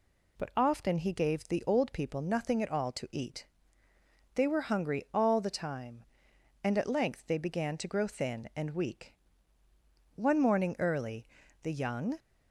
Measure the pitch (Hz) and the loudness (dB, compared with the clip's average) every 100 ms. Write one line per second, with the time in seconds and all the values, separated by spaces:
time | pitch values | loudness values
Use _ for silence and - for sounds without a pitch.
0 | _ _ _ - - - 269 302 - 170 | _ _ _ -10 -4 2 2 2 0 2
1 | 185 180 151 156 - 170 - 220 269 - | 0 0 0 0 -2 -2 4 4 2 -2
2 | 139 139 160 233 226 226 214 156 127 - | -4 -4 -2 -2 0 0 0 0 -2 -6
3 | - - 127 - - _ _ _ _ _ | -8 -6 -6 -10 -18 _ _ _ _ _
4 | _ _ _ - 277 311 262 202 151 139 | _ _ _ 0 2 2 0 0 2 -2
5 | - 196 226 226 196 - 156 131 123 117 | -2 2 4 4 0 -4 -6 -6 -10 -16
6 | - _ _ _ _ _ 196 202 - 277 | -20 _ _ _ _ _ 0 2 2 0
7 | 196 - - 160 175 170 151 156 180 202 | 0 -4 -4 -2 -2 -2 -2 -4 -2 -2
8 | 208 - 131 117 120 - 156 156 147 - | -2 -2 -4 -4 -8 -6 -4 -2 -4 -4
9 | - _ _ _ _ _ _ _ _ _ | -18 _ _ _ _ _ _ _ _ _
10 | _ - 247 302 254 196 180 - 175 156 | _ -2 2 4 4 4 2 0 0 0
11 | 113 113 - - - _ 160 143 127 120 | -2 -8 -12 -20 -20 _ -6 -2 -4 -2
12 | 185 320 _ _ _ | -4 -4 _ _ _